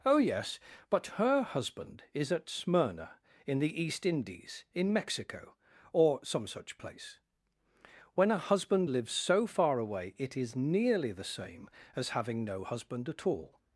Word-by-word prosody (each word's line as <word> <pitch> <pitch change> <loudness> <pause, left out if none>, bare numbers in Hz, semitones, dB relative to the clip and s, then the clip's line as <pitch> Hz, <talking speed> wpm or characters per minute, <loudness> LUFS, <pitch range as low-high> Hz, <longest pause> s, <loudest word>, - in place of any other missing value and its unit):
"Oh 275 +2 +7
yes, 285 - +1 0.3
but - - 0
her 270 +4 +5
husband 135 - -6
is 145 +3 -2
at 165 -2 -1
Smyrna, 135 - 0 0.3
in 135 -1 0
the 150 +3 0
East 165 -2 -2
Indies, 130 - -3
in 180 +3 +1
Mexico, 220 - -2 0.4
or 160 -5 +5
some - - -2
such - - -10
place. 425 -1 -13 0.9
When 195 +4 +6
a 220 - +3
husband 190 -2 +2
lives 125 -4 -1
so 200 +5 +4
far 165 - +3
away 95 -4 -5
it 135 -1 -5
is 125 -2 -3
nearly 175 - +2
the 95 +1 -7
same - - -10 0.3
as 125 -1 -2
having 115 -1 -2
no 95 -2 -6
husband 120 +5 -6
at 160 - -8
all." - - -2
150 Hz, 155 wpm, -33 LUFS, 120-190 Hz, 0.9 s, Oh